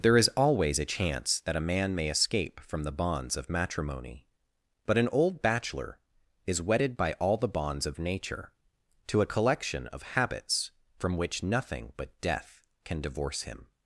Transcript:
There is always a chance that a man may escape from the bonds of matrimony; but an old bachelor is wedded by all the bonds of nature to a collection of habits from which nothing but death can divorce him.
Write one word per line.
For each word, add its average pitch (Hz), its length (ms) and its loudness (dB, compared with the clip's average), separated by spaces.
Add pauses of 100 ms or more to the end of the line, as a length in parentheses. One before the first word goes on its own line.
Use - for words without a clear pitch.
There 117 160 8
is 113 140 6
always 101 480 4
a 76 60 0
chance 76 560 -2
that 80 140 -2
a 80 120 0
man 95 260 0
may 80 160 0
escape - 500 0
from 78 260 -6
the 73 120 -4
bonds 76 400 -2
of 69 140 -8
matrimony; 71 760 -4 (640)
but 107 100 2
an 117 120 4
old 165 340 2
bachelor 110 560 -4 (480)
is 90 120 0
wedded 120 380 0
by 82 160 0
all 98 240 0
the 113 160 -2
bonds 73 320 -2
of 73 140 -4
nature - 520 -4 (540)
to 107 160 4
a 98 100 2
collection - 580 0
of - 280 -14
habits - 540 -2 (260)
from 90 200 0
which 85 260 -2
nothing 90 540 -4
but - 220 -10
death - 440 -4 (200)
can 82 160 -4
divorce 69 440 -4
him. - 240 -12 (180)